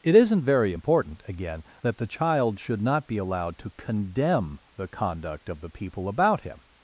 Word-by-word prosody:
It 165 +3 +5
isn't 220 -5 +8
very 125 -8 +4
important, 80 -2 +1
again, 85 -4 -8 0.2
that 120 0 -1
the 115 - -3
child 130 -6 +1
should 110 -1 -4
not 145 +4 +2
be 115 -5 -4
allowed 90 -3 -3
to - - -11
condemn 105 - -1 0.2
the - - -7
conduct 80 -2 -5
of 80 -4 -8
the 85 - -12
people 95 +1 -8
about 100 - +4
him. - - -13
100 Hz, 185 wpm, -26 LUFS, 85-135 Hz, 0.2 s, isn't